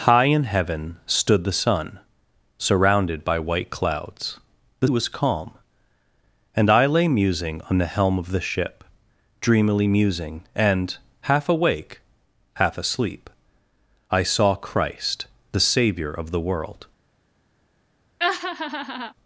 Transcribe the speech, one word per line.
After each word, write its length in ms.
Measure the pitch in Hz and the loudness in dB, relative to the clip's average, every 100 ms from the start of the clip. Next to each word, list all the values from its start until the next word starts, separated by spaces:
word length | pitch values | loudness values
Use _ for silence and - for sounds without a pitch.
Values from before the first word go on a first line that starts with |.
High 200 | - 120 | 6 4
in 200 | 135 151 | 4 2
heaven 520 | 127 98 87 80 80 82 | 0 -2 -2 -6 -8 -12
stood 380 | - - - 101 | -6 -2 2 2
the 80 | 90 | 2
sun, 480 | - - 92 78 - _ _ _ _ _ _ | -2 0 -2 -4 -14 _ _ _ _ _ _
Surrounded 680 | - 95 98 101 92 80 | 0 4 4 4 0 -4
by 140 | 85 85 | -2 -2
white 320 | 80 85 - | -2 -4 -4
clouds. 680 | - 87 76 - - - - _ _ _ _ | -4 -4 -4 -8 -12 -12 -12 _ _ _ _
The 80 | 131 | 0
was 180 | 120 - | 0 -4
calm; 460 | - 131 85 87 - _ _ _ _ _ _ _ _ _ | -2 -2 -2 -8 -18 _ _ _ _ _ _ _ _ _
And 160 | - 104 | 0 4
I 160 | 110 139 | 6 4
lay 220 | 160 175 | 2 2
musing 520 | 120 98 85 85 80 - | 2 2 0 -4 -8 -2
on 80 | 92 | 0
the 80 | |
helm 340 | 85 101 95 92 | 0 0 2 0
of 120 | 87 | -2
the 100 | 92 | -4
ship, 440 | - - 87 - - _ _ _ _ _ | -4 -4 -6 -8 -20 _ _ _ _ _
Dreamily 440 | - 113 107 104 104 | 2 4 4 2 2
musing, 580 | 101 104 90 78 80 - | 4 2 0 -8 -12 -10
and, 420 | - 107 92 92 - _ _ - | 0 2 2 -2 -6 _ _ -2
half 220 | 143 143 | 0 2
awake, 500 | 165 165 80 - - _ _ _ _ _ | 0 2 -2 -8 -20 _ _ _ _ _
Half 240 | - 90 - | -2 -2 0
asleep, 500 | - - 104 - - _ _ _ _ _ _ _ _ | -6 -2 -4 -6 -20 _ _ _ _ _ _ _ _
I 120 | 92 | 0
saw 320 | 87 - 101 | 0 2 2
Christ, 720 | 95 - 107 73 - - - - _ _ | 2 -2 -2 -2 -4 -8 -8 -12 _ _
The 80 | 98 | -2
Savior 500 | - 131 117 85 76 | 0 2 0 0 -6
of 200 | 80 80 | -6 -4
the 100 | 87 | -4
world. 460 | 85 87 78 - - _ _ _ _ _ _ _ _ _ _ _ _ _ 349 381 370 330 302 285 262 247 233 - | -2 -4 -6 -12 -20 _ _ _ _ _ _ _ _ _ _ _ _ _ -2 -2 -6 -8 -8 -8 -10 -10 -12 -14